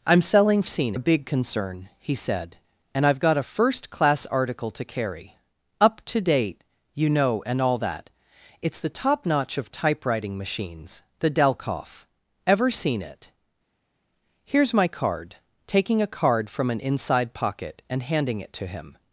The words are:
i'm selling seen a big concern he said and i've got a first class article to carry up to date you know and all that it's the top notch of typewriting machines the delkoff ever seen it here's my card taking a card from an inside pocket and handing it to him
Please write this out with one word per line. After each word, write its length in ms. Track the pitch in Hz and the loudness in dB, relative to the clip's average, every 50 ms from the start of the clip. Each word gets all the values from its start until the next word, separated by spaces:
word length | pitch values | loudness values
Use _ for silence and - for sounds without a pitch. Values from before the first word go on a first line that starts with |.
| _ | _
i'm 180 | 151 170 180 170 | 4 4 4 4
selling 400 | - - 202 202 214 208 208 190 | 4 4 6 6 6 2 2 0
seen 300 | - - - 139 117 | -2 -4 -4 -2 -2
a 60 | 95 123 | -4 -2
big 260 | 127 170 165 151 135 | 2 2 2 2 0
concern 640 | - 151 131 123 - - 110 98 95 92 90 92 92 _ _ | -2 -2 -2 -2 -2 -2 -4 -4 -4 -6 -10 -14 -16 _ _
he 160 | _ - 143 | _ -6 -6
said 400 | - - - 104 90 85 87 - - _ _ _ _ _ _ | -4 -2 -4 -4 -4 -4 -8 -14 -20 _ _ _ _ _ _
and 140 | _ 135 143 | _ 2 2
i've 140 | 143 143 135 | 2 2 4
got 160 | 170 160 156 | 2 2 2
a 80 | 147 131 | 2 -2
first 460 | - - - 226 262 262 - - - | -4 0 0 0 2 0 -4 -10 -16
class 360 | - - 165 147 147 143 - | -2 2 4 4 4 2 -2
article 460 | - - 131 131 123 120 - 120 110 | -4 -2 -2 0 -2 -4 -6 -6 -8
to 120 | - - 123 | -6 -8 -10
carry 520 | - - 131 113 101 87 78 87 95 _ _ _ _ _ _ _ _ _ _ | -8 -4 -4 -4 -4 -6 -8 -12 -18 _ _ _ _ _ _ _ _ _ _
up 200 | 208 220 220 - _ | 4 4 4 0 _
to 140 | - - 226 | -4 -4 0
date 440 | 185 175 151 131 113 98 - _ _ _ _ _ _ _ _ | 2 2 2 2 2 0 -6 _ _ _ _ _ _ _ _
you 140 | 139 151 151 | 0 2 2
know 360 | 147 147 139 127 113 104 - | 4 4 2 2 0 0 -2
and 140 | 120 123 131 | -2 -2 0
all 180 | 131 127 123 113 | 2 0 0 0
that 320 | 113 95 80 - - - _ _ _ _ _ _ - - _ _ | -2 -4 -4 -6 -12 -18 _ _ _ _ _ _ -20 -20 _ _
it's 200 | - 160 - - | -6 -6 -4 -4
the 80 | - 160 | -6 -6
top 360 | - - - 269 294 285 - | -6 -2 0 0 0 0 0
notch 320 | 175 156 143 131 - - | 0 0 0 0 -2 -6
of 140 | 143 123 - | -8 -8 -8
typewriting 680 | - - - 156 151 - - 127 117 110 101 101 98 | -10 -2 0 0 0 0 0 -2 -2 0 -2 -6 -6
machines 680 | 98 98 - - - 101 85 82 80 78 82 - - _ _ _ _ | -6 -6 -6 -6 -6 -6 -8 -8 -14 -16 -16 -18 -20 _ _ _ _
the 100 | - 156 | -2 0
delkoff 760 | 139 151 143 139 127 - - 120 90 76 - - - - - _ _ _ _ _ _ _ _ | 2 4 4 4 2 0 -4 -6 -6 -6 -8 -12 -20 -20 -20 _ _ _ _ _ _ _ _
ever 260 | - 202 196 247 254 | 2 4 4 4 0
seen 300 | - - - 160 123 104 | -2 -2 -2 -2 -2 -2
it 300 | 87 73 71 _ - - _ _ _ _ _ _ _ _ _ _ _ _ _ _ _ _ _ _ _ _ _ _ _ | -6 -10 -14 _ -20 -20 _ _ _ _ _ _ _ _ _ _ _ _ _ _ _ _ _ _ _ _ _ _ _
here's 300 | _ - 285 285 247 - | _ 2 2 2 4 4
my 160 | 214 185 170 | 2 2 2
card 480 | - - - 104 87 80 85 90 - _ _ _ _ _ _ | 0 -2 -2 -2 -2 -2 -8 -16 -20 _ _ _ _ _ _
taking 380 | - - 196 190 - 226 214 208 | 0 0 0 2 2 0 0 0
a 80 | 202 | -2
card 380 | - - - 139 117 110 110 104 | -2 0 2 2 4 2 0 -4
from 220 | - - 131 123 | -4 -2 -2 0
an 100 | 117 110 | -2 -2
inside 520 | - 135 139 135 - - 139 123 123 120 _ | -2 -2 -2 -2 0 0 0 0 0 -2 _
pocket 480 | - 123 104 - - 92 78 - - _ _ | -4 -4 -4 -4 -6 -12 -12 -12 -14 _ _
and 140 | 127 131 120 | -6 -6 -4
handing 380 | 131 160 156 147 127 113 104 | -2 -2 -2 0 -2 -4 -6
it 120 | 90 - - | -8 -10 -10
to 120 | - 101 | -8 -8
him 300 | 87 92 87 73 73 71 _ _ _ | -8 -8 -10 -10 -12 -20 _ _ _